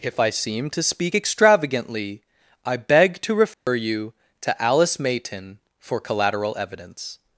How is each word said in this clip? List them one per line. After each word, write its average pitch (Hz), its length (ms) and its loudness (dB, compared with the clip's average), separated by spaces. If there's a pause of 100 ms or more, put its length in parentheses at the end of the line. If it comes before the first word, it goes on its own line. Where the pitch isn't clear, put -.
If - 180 -6
I 110 120 4
seem 113 400 -6
to 170 100 -4
speak 175 340 -2
extravagantly, 127 1080 0 (420)
I 123 120 -2
beg 165 460 4
to 220 120 -2
refer 208 400 0
you 110 380 -4 (300)
to - 200 -4
Alice 147 360 2
Mayton 107 600 -6 (180)
for - 220 -6
collateral 104 580 0
evidence. 92 640 -12 (200)